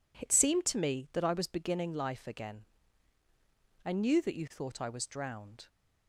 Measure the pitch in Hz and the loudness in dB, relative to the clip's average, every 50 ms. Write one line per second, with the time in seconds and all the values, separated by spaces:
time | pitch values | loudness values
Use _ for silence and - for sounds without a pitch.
0 | _ _ _ - - _ - - - 277 330 359 349 - - 208 165 147 131 131 | _ _ _ -14 -2 _ 6 6 6 6 4 2 2 2 0 2 2 2 2 0
1 | 131 - - 170 175 170 175 175 180 - - 175 160 180 175 175 175 170 160 151 | -4 -4 -2 2 2 2 2 0 -2 -2 -4 -4 -2 0 0 0 0 -2 -2 -2
2 | 135 131 131 - - 123 110 - 110 107 104 107 104 _ _ _ _ _ _ _ | -2 -2 -4 -6 -8 -12 -10 -8 -10 -10 -10 -14 -18 _ _ _ _ _ _ _
3 | _ _ _ _ _ _ _ _ _ _ _ _ _ _ _ _ _ 180 180 196 | _ _ _ _ _ _ _ _ _ _ _ _ _ _ _ _ _ -2 0 2
4 | 208 240 294 349 - 214 - - 160 139 - - 127 131 - - 131 117 117 123 | 2 4 4 4 4 2 -4 -4 -8 -8 -6 -6 -8 -6 -4 -6 -6 -6 -4 -6
5 | - - - 139 139 131 117 107 104 101 110 117 - _ _ _ _ _ _ _ | -8 -8 -6 -6 -6 -6 -6 -10 -12 -16 -18 -20 -20 _ _ _ _ _ _ _
6 | _ | _